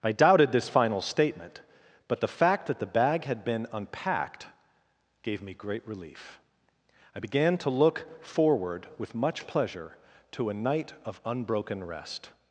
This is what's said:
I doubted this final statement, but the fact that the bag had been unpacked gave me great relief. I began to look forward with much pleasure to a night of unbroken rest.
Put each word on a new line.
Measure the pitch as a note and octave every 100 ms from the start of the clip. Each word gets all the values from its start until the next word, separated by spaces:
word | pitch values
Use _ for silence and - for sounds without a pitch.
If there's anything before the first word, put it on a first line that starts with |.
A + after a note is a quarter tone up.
I | A2
doubted | G#2 D#3 F#3 C#3
this | A#2+ -
final | C#3 A#2 G2+
statement, | - - D3+ - E2+ - - _ _ _ _
but | A#2+
the | A2
fact | - E3+ G3 -
that | B2+
the | G#2+
bag | A2+ C3 E3
had | C#3+ A#2
been | G2+ A2+ A#2
unpacked | A2 G2 - F#3+ F3 C3 - - _ _ _ _ _ _ _
gave | - G2+
me | G2
great | F2 G#2 A2 -
relief. | G2+ E2 - - - _ _ _ _ _ _ _
I | -
began | G#2 C#3 D#3+ F3+
to | C#3+
look | B2+ D#3 D#3 - -
forward | - - D#3 B2+ F2+ F2 - -
with | G#2
much | A2+ C#3+ D#3+ -
pleasure | D#3+ A2 F#2 D#2+ - _ - _
to | - A2+
a |
night | G#2 A#2+ D#3 D3+ -
of | A2+ F#2+
unbroken | A2+ B2 A2 G#2+ G2+ G2
rest. | F2 D#2+ - - - _ _